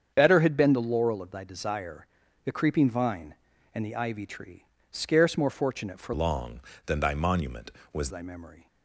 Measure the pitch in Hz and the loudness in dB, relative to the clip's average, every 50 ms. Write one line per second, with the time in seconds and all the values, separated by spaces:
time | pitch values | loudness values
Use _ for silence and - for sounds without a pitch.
0 | _ _ _ 135 143 160 185 170 160 165 147 135 147 143 139 123 117 117 117 117 | _ _ _ 4 6 8 8 6 6 4 4 4 6 6 6 4 2 0 0 0
1 | 117 117 110 98 90 90 101 98 95 90 95 90 - 104 104 104 92 85 78 73 | 2 0 -2 -4 -8 -12 -12 -14 -12 -12 -14 -8 -6 -6 -4 -4 -8 -10 -14 -16
2 | - _ _ _ _ _ _ _ _ 143 - - - 151 - 165 143 127 110 123 | -20 _ _ _ _ _ _ _ _ -8 -4 0 0 0 2 4 2 2 2 0
3 | 127 120 104 85 78 76 - _ _ _ _ _ _ _ _ 113 107 104 113 117 | -2 -2 -2 -6 -12 -16 -20 _ _ _ _ _ _ _ _ -6 -6 -6 -6 -6
4 | 120 117 113 104 101 - - - - 95 87 - _ _ _ _ _ _ - - | -6 -6 -6 -8 -12 -12 -14 -16 -16 -18 -20 -20 _ _ _ _ _ _ -14 -12
5 | - - 160 156 165 165 - - 147 135 - - 147 135 120 - 117 98 92 - | -4 2 6 6 6 6 4 0 0 0 0 0 -2 -2 -2 -4 -10 -10 -12 -14
6 | - - 120 - 82 82 76 65 60 60 58 60 - - - - _ - 80 73 | -10 -8 -4 -2 0 0 0 -2 -6 -10 -14 -16 -18 -20 -20 -18 _ -6 -4 -2
7 | 73 71 73 73 80 90 92 90 78 65 60 57 55 - _ - - _ - 78 | -2 -2 -2 -2 0 0 0 0 -2 -6 -10 -12 -16 -18 _ -20 -20 _ -8 -6
8 | 73 71 92 87 87 90 87 85 85 78 80 80 _ _ _ _ | -6 -6 -8 -12 -12 -14 -14 -16 -18 -18 -20 -20 _ _ _ _